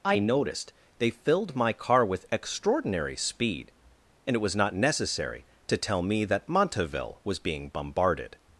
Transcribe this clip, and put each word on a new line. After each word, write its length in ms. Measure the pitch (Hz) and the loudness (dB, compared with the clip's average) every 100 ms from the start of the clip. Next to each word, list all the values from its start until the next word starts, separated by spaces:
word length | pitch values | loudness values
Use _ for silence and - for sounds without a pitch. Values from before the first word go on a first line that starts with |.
I 160 | 98 101 | 2 2
noticed 540 | 104 135 107 - - _ _ _ | 4 2 0 -4 -10 _ _ _
they 120 | 117 | -2
filled 460 | - - 175 208 | 0 0 2 0
my 180 | 127 117 | 0 0
car 320 | 104 - 123 | 0 4 4
with 200 | 107 92 - | 4 0 -2
extraordinary 840 | 110 - - 196 294 190 90 71 65 | -4 -4 -2 0 0 0 -2 -2 -4
speed, 560 | - - 117 78 - _ - _ _ _ - | -8 -2 -4 -4 -10 _ -20 _ _ _ -2
and 100 | 117 | 0
it 40 | |
was 160 | 104 104 | 2 2
not 200 | 101 | 0
necessary 720 | 90 127 - 90 - 67 58 - _ - | 2 0 2 -2 -4 -6 -8 -18 _ -2
to 80 | 110 | -2
tell 260 | - 95 | 0 0
me 220 | 90 107 | 2 0
that 240 | 104 101 - | 0 -2 0
Montauville 720 | 180 202 113 82 69 58 - | 0 2 0 -2 -4 -6 -8
was 140 | 101 92 | -6 -4
being 320 | 90 76 71 | -4 -4 -6
bombarded. 680 | 76 71 82 92 78 57 - _ | -8 -4 2 2 2 -4 -16 _